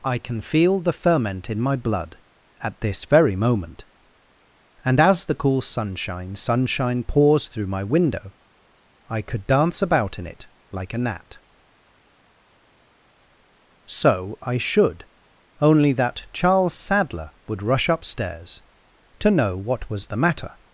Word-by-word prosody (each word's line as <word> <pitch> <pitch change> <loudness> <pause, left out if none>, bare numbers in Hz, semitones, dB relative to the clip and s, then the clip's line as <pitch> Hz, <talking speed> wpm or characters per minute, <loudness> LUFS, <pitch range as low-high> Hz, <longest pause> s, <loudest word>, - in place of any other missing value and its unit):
I 130 -2 -2
can 115 -2 -8
feel 170 - +2
the 175 -2 -2
ferment 110 - -1
in 110 0 -5
my 135 +3 -1
blood 105 -10 -6 0.4
at - - -9
this 105 -4 +2
very 150 - +4
moment, 100 -5 -3 1.0
and 130 +2 +1
as 190 +3 +6
the 155 - -3
cool 135 -1 -1
sunshine 95 -5 -1
sunshine 125 +2 +1
pours 145 +3 +3
through 105 -4 -8
my 95 0 -6
window 125 - -2 0.7
I 110 -1 -5
could 100 - -9
dance 150 - +3
about 155 - 0
in 90 - -11
it 85 - -16 0.2
like 95 +3 -10
a - - -6
gnat. 120 -7 -7 2.5
So 95 +4 +2
I 125 -1 -4
should, 120 - +1 0.6
only 150 -1 +4
that 125 -2 -3
Charles 180 -1 +2
Sadler 130 - +3 0.2
would 110 -2 -8
rush 130 +9 +1
upstairs 85 - -1 0.6
to 210 - +2
know 120 - 0
what 115 +5 -6
was 105 -2 0
the 105 - -10
matter. 170 +5 -2
125 Hz, 135 wpm, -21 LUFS, 100-150 Hz, 2.5 s, as